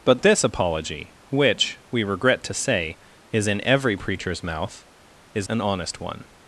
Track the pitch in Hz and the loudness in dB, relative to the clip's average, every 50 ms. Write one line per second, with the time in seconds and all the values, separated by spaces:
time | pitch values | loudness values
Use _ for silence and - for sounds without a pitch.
0 | _ 135 127 123 - 196 214 - - 120 - - 98 87 80 80 80 - 78 73 | _ 4 4 6 6 4 6 6 2 0 0 0 0 0 0 -2 -4 -6 -10 -10
1 | - - - - - - 135 139 143 123 98 - - - - - - - - 120 | -12 -16 -20 -20 -10 -4 0 4 4 4 4 4 0 -4 -4 -14 -12 -4 -2 -2
2 | 107 98 98 87 123 127 123 87 - - 95 - - - 120 92 82 78 80 - | 0 0 -2 2 2 2 2 2 -2 -8 -8 -4 -2 0 0 0 0 -4 -8 -12
3 | - - - - - - - 110 101 104 101 101 - 110 131 139 135 123 101 92 | -20 -20 -20 -20 -12 -2 -2 0 0 0 -2 -2 2 2 2 2 2 0 -2 -2
4 | - - 98 90 - 95 85 - - 87 80 78 90 - - - - - - - | -2 -4 -4 -4 -4 -6 -6 -4 -6 -6 -6 -6 -6 -8 -8 -16 -20 -20 -20 -20
5 | - - - - - - - 107 95 - 113 113 98 104 98 90 82 - - - | -20 -20 -20 -20 -20 -8 -6 -6 -4 -2 -2 -2 0 -2 -2 -2 -4 -8 -8 -10
6 | 92 82 78 - - - - - - | -10 -10 -10 -12 -16 -20 -20 -20 -20